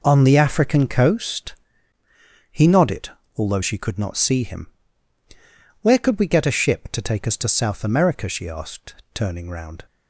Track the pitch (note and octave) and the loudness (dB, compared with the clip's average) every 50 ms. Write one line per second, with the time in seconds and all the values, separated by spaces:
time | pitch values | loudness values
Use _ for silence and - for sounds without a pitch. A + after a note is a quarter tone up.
0 | - C#3+ C#3 C#3 C3+ C3 C#3 C#3+ D3+ C#3+ - - C#3+ - - C#3+ C#3 - - - | 4 4 4 6 6 6 6 6 4 2 2 0 0 2 2 0 0 2 2 2
1 | B2 D3+ G#3 A#3 - - - - _ - - _ _ _ _ _ _ _ _ _ | 4 4 2 0 -6 -8 -10 -10 _ -14 -20 _ _ _ _ _ _ _ _ _
2 | _ _ _ _ _ _ _ _ _ _ _ - D3 E3+ F#3 F#3+ D#3+ - F#2 - | _ _ _ _ _ _ _ _ _ _ _ 2 4 6 6 6 4 4 0 -8
3 | - - - _ _ _ _ - G#2+ G2+ G2+ G2 F2+ - G#2+ G2+ - - F#2 G2 | -10 -16 -18 _ _ _ _ -4 -2 -2 -2 -2 -2 -4 -6 -6 -6 -6 -6 -4
4 | G#2 F#2+ - - - - C3+ B2+ A#2 - F2+ E2+ F2 - _ _ _ _ _ _ | -6 -6 -4 -4 -2 -2 -2 -2 -2 -6 -8 -12 -14 -16 _ _ _ _ _ _
5 | _ _ _ _ _ _ - _ _ _ _ _ _ _ _ _ - G#3+ B3+ B3+ | _ _ _ _ _ _ -20 _ _ _ _ _ _ _ _ _ 2 2 2 4
6 | - C4 A3+ - G3+ D#3+ - D#3+ C#3+ D3 - - - D3+ - - _ - - - | 2 -2 0 0 0 2 2 2 2 0 -2 0 -2 -2 -2 -2 _ -10 -10 -8
7 | - - A2 G2+ - A2+ - - - A2+ - - A#2+ G#2+ G2+ - - G#2 A2 C#3 | -4 -4 -4 -2 -2 -4 -4 -4 -4 -4 -2 -2 -2 -2 -4 -4 -4 -2 0 2
8 | F3 F3+ C#3+ - - F2+ - - F2 E2 D#2+ D#2+ D#2 - - - _ - - - | 2 2 0 -2 -8 -8 -8 -8 -8 -10 -10 -10 -12 -12 -14 -18 _ -20 -20 -20
9 | _ _ _ - A2 F#2+ E2+ F2 E2+ F2 F2 E2+ E2 D#2 E2 E2 - _ _ _ | _ _ _ -4 -4 -4 -4 -8 -10 -10 -10 -10 -12 -12 -14 -16 -18 _ _ _
10 | _ | _